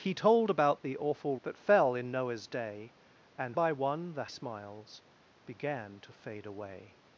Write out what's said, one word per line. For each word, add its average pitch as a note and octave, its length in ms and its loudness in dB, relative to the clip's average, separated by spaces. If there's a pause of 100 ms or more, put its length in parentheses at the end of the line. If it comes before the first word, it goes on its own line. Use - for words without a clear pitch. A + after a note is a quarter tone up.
He F#3+ 140 -2
told A3 340 6
about D3 320 4
the C3+ 160 -4
awful D3 460 -2
That - 120 -8
fell E3 380 6
in B2 160 -4
Noah's B2 380 -4
day, A2+ 480 -8 (420)
And B2+ 220 -4
by E3 200 2
one D3 420 -2
the B2+ 160 -8
smiles G#2+ 760 -12 (440)
Began G#2+ 560 -8
to - 100 -20
fade G#2+ 340 -12
away. G2+ 520 -12 (200)